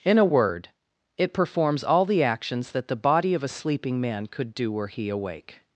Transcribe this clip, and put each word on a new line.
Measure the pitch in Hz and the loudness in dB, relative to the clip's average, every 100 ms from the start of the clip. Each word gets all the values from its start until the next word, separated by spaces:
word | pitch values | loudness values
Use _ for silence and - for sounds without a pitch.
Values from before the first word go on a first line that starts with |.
In | 185 220 | 4 6
a | |
word, | 196 143 104 87 - _ _ _ _ - | 6 6 4 -2 -10 _ _ _ _ -4
it | 180 | -2
performs | - 175 170 156 147 | 0 -2 0 0 0
all | - 165 190 | 2 2 4
the | 202 | 2
actions | 127 113 - 123 123 | 2 0 -4 -6 -4
that | 131 - | -8 -6
the | |
body | 117 139 160 185 | -2 2 2 2
of | 175 | -2
a | 135 | -4
sleeping | - 160 147 135 127 | -6 -4 -4 -2 -2
man | 123 104 | -2 -4
could | 107 - 120 | -8 -6 -8
do | 110 113 | -4 -4
were | 107 101 | -2 -6
he | - 104 | -6 -4
awake. | 101 98 78 - - _ | -4 -6 -8 -16 -20 _